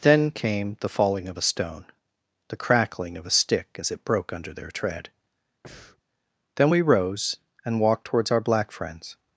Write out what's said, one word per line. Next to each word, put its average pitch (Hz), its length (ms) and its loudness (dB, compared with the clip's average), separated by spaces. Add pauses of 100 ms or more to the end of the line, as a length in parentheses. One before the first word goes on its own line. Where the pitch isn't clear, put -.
Then 151 300 6
came 104 480 -2
the 104 100 -4
falling 98 380 0
of 87 120 -10
a 87 40 -8
stone, 82 440 -4 (640)
the 110 100 -8
crackling 98 600 0
of 87 100 -14
a - 40 -6
stick - 460 -2
as - 140 -8
it 87 140 -10
broke 104 280 -2
under 80 200 -10
their 85 180 -14
tread; 85 380 -6 (1500)
then 143 160 4
we 175 100 4
rose 104 560 2 (300)
and 113 160 0
walked 110 240 2
towards 117 260 0
our 117 80 2
black 110 320 0
friends. 82 460 -12 (180)